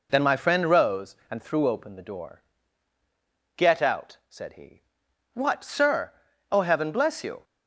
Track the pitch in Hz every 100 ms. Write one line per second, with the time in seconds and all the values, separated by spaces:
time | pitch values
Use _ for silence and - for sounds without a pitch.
0 | _ 139 143 135 170 180 165 175 123 98
1 | 95 - _ 113 - 156 139 107 107 95
2 | 92 95 80 - _ _ _ _ _ _
3 | _ _ _ _ _ - 175 160 143 95
4 | - - _ - 85 - 69 - _ _
5 | _ _ _ 233 269 - - - 285 156
6 | 90 _ _ _ _ 202 175 156 156 202
7 | 311 311 101 - _ _